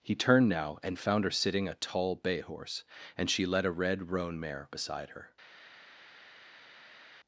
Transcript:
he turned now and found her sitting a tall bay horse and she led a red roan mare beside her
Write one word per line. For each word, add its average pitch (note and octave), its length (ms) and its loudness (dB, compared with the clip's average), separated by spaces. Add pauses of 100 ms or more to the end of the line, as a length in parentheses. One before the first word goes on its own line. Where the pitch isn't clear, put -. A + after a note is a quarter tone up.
he G#2+ 120 0
turned B2+ 340 8
now D#2+ 320 -2
and F2+ 160 -4
found G#2 280 2
her F2+ 60 2
sitting G2 360 0
a F2 80 -6
tall F#2 400 -2
bay F2+ 260 -2
horse - 420 -10 (320)
and F2 140 0
she - 160 2
led F#2 200 2
a F#2+ 60 2
red F2+ 400 -2
roan F2 280 -2
mare D2 320 -6
beside C#2+ 400 -8
her - 200 -16 (2000)